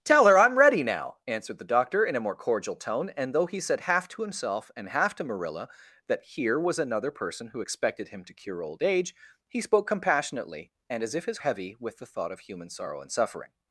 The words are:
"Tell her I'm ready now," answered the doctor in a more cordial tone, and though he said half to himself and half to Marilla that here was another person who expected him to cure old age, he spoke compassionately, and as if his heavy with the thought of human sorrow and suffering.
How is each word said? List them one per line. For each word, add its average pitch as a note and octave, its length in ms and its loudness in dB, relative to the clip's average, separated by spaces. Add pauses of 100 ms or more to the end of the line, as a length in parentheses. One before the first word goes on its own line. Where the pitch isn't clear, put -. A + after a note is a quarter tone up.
"Tell D4+ 220 8
her G3 100 10
I'm B3 220 8
ready C4+ 240 8
now," F#2+ 360 -2 (100)
answered A2 320 -6
the F#2+ 60 -14
doctor B2+ 380 2
in E3+ 120 0
a A#2+ 60 0
more G#2 140 -4
cordial G#2 400 -2
tone, C3 340 -4
and C3 260 -6
though E3+ 100 4
he F#3 140 -8
said D3+ 220 -2
half F3 280 0
to - 140 -10
himself A2 520 -6
and G2+ 140 -12
half F3+ 260 0
to - 80 -8
Marilla F2+ 460 -6 (380)
that - 160 -2
here B2+ 360 -2
was E3+ 200 -2
another B2 320 -2
person G#2+ 380 -8
who A#2 120 -8
expected G#2+ 480 -2
him F#2+ 160 -14
to F2+ 100 -20
cure F2 300 -8
old - 180 -8
age, F3+ 320 0 (360)
he B3 100 -4
spoke G#3 280 2
compassionately, C#3 840 -2 (180)
and A#2 140 -4
as A2+ 100 -6
if E3+ 120 -4
his A3+ 140 -8
heavy G2+ 400 -4
with A2+ 200 -8
the B2 80 -14
thought E2+ 260 -6
of F#2 80 -12
human F2 300 -12
sorrow D2+ 320 -10
and C#2+ 100 -14
suffering. G#2 400 -2 (180)